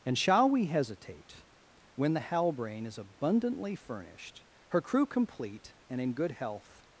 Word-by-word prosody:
And 125 0 0
shall 190 - +7
we 265 -6 +3
hesitate, 140 - -5 0.5
when 145 +4 +2
the 160 - +1
Halbrane 125 -11 -2
is 110 - -11
abundantly 200 - -1
furnished, - - -13 0.3
her 175 - +3
crew 265 +9 +3
complete 220 - -4
and 125 0 -4
in 125 0 -1
good 165 +7 -1
health? 105 -2 -9
155 Hz, 145 wpm, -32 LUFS, -, 0.5 s, shall